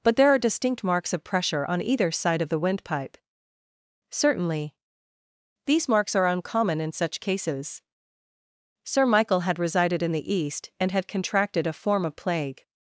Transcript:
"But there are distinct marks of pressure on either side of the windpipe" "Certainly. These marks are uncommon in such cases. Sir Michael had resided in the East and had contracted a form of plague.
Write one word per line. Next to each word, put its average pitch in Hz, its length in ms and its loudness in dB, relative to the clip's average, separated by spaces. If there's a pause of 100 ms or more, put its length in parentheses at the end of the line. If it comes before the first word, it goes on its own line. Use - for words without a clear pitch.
"But 226 120 4
there 277 140 6
are 277 100 4
distinct 240 440 0
marks 180 300 -2
of 165 100 -6
pressure 165 440 -2
on 175 140 -2
either 226 300 0
side 165 300 0
of 156 80 -2
the 160 100 0
windpipe" 165 580 -2 (920)
"Certainly. 165 640 0 (920)
These 294 240 2
marks 214 260 2
are 185 120 4
uncommon 180 540 0
in 160 120 -4
such - 280 -4
cases. 160 640 -4 (1000)
Sir 269 200 2
Michael 220 360 2
had 175 180 -2
resided 175 420 0
in 170 120 0
the 156 200 -2
East 151 460 -4
and 185 120 0
had 185 160 -2
contracted 190 600 -2
a 160 60 -2
form 202 320 0
of 156 120 -6
plague. 156 480 -4 (180)